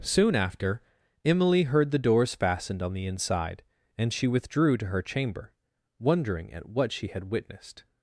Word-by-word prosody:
Soon 210 +4 +4
after, 95 +4 -1 0.4
Emily 180 +2 +5
heard 150 0 +3
the 145 - +2
doors 120 -1 +4
fastened 95 0 -2
on 90 +1 -3
the 95 0 -6
inside, 95 -3 -3 0.3
and 115 +1 -1
she 130 - 0
withdrew 125 +3 +2
to 110 - -6
her 95 -1 -2
chamber, 130 0 -5 0.5
wondering 115 - 0
at - - -13
what 120 +1 0
she 105 - -5
had 95 0 -9
witnessed. 95 - -8
115 Hz, 165 wpm, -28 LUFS, 95-145 Hz, 0.5 s, Emily